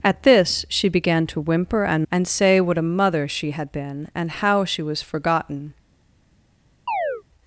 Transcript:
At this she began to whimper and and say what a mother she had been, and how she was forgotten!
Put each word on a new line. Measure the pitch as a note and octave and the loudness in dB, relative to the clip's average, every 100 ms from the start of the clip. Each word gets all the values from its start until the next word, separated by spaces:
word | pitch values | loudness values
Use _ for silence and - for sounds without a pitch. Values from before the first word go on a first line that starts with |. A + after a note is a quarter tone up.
At | G3+ F#3 | 0 4
this | - A#3 F3+ - - | 6 6 4 -2 -6
she | - G3 | -2 0
began | F3 F3 E3 D#3+ | 0 2 0 0
to | D#3+ | -4
whimper | D3+ E3 F3+ A3 | 0 0 0 -2
and | G3+ D#3+ D#3 | 0 0 0
and | F3+ F3+ | -2 -2
say | - G3 F#3+ | 2 4 4
what | F3+ E3 | 4 0
a | |
mother | E3 F3+ G3 E3 C#3+ | 0 0 0 0 -4
she | - D3+ | -6 -6
had | D3 C#3+ | -6 -8
been, | D3 C#3 C#3 D#3 | -8 -8 -10 -10
and | - E3+ | -6 -6
how | - G3+ G3+ | -2 0 2
she | F#3+ - | 0 -4
was | D3+ D3+ | -6 -6
forgotten! | - D#3 E3+ E3 - C#3+ D3 - _ _ _ _ _ _ _ _ _ _ B5 G#5 D#5 A#4+ _ _ | -6 -4 0 -2 -2 -10 -12 -18 _ _ _ _ _ _ _ _ _ _ -8 -4 -4 -6 _ _